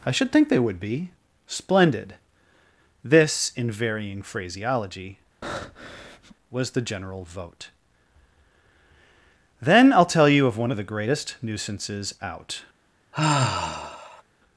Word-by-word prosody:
"I - - -1
should 265 -1 0
think 305 0 +5
they - - +3
would 110 -7 -2
be 125 - -7 0.3
splendid!" 180 -5 +1 0.9
This, 155 -1 +4
in 120 -2 -4
varying 110 -3 -6
phraseology, 95 0 -7 1.3
was 125 +1 -5
the 130 - -3
general 95 -4 -9
vote." 85 0 -16 1.9
Then 240 - +8
I'll 175 - +8
tell 165 -4 +4
you 140 -2 +5
of 115 -2 -4
one 120 +1 -2
of 120 - -4
the 105 - -6
greatest 110 +9 -4
nuisances 105 -2 -7
out. - - -10
115 Hz, 105 wpm, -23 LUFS, 100-145 Hz, 1.9 s, Then